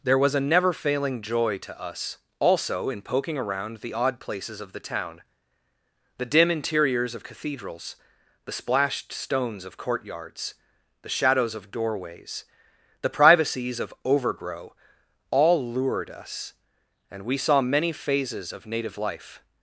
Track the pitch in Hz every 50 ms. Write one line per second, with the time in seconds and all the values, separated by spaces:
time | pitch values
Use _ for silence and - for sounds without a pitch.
0 | - 127 131 135 139 143 135 139 139 143 160 180 180 185 165 - - 147 147 143
1 | 143 139 131 117 104 107 117 117 117 110 104 95 - - - - 92 87 87 -
2 | - - - - _ _ _ _ 135 165 190 170 - - 101 92 98 131 123 101
3 | - - 123 135 139 165 156 139 117 101 98 98 101 107 117 107 - 117 98 117
4 | 123 131 127 120 - - 110 98 - - 110 98 104 95 - 104 - - 131 107
5 | 92 85 82 85 - _ _ _ _ _ _ _ _ _ _ _ _ _ _ _
6 | _ _ _ - 127 120 139 156 170 170 170 156 135 - 160 156 151 135 127 120
7 | 123 120 117 110 - - 151 - - 151 143 123 101 92 85 85 - - - _
8 | _ _ _ _ _ _ _ _ _ - - - - - 123 135 143 139 - -
9 | - - - - - - 143 135 127 117 107 98 90 92 - - - 127 120 117
10 | 107 104 90 85 82 82 _ - - - - _ _ _ _ _ _ _ _ _
11 | _ 107 - - 139 131 135 131 120 113 104 107 98 101 104 120 113 113 110 98
12 | 90 85 85 92 98 - - - - _ _ _ _ _ _ _ _ _ _ _
13 | - - - - 147 156 175 160 151 - - 131 123 123 123 117 110 101 - _
14 | _ 127 139 143 127 117 98 - 87 87 85 85 87 104 _ _ _ _ _ _
15 | _ _ _ _ _ _ - 135 151 165 180 156 127 120 117 127 131 135 113 95
16 | 87 - 87 92 - - - - - - _ _ _ _ _ _ _ _ _ _
17 | _ _ 101 98 98 113 135 135 - - 147 139 127 123 139 147 165 170 156 -
18 | - - 139 143 135 123 117 104 92 - - 98 - 107 110 117 110 107 95 104
19 | 107 101 85 82 - - - - _ _ _ _